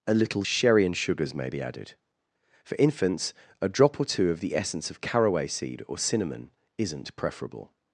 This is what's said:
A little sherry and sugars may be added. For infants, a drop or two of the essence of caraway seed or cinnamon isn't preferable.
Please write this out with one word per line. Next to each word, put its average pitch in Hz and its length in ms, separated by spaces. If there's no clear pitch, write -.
A 110 60
little 110 300
sherry 107 440
and 87 100
sugars 80 400
may 65 140
be 69 140
added. 60 320
For - 140
infants, 95 560
a 95 80
drop 139 320
or 143 40
two 92 260
of 82 100
the 92 140
essence 80 360
of - 100
caraway 95 460
seed 64 400
or 69 120
cinnamon 73 520
isn't 78 360
preferable. 60 560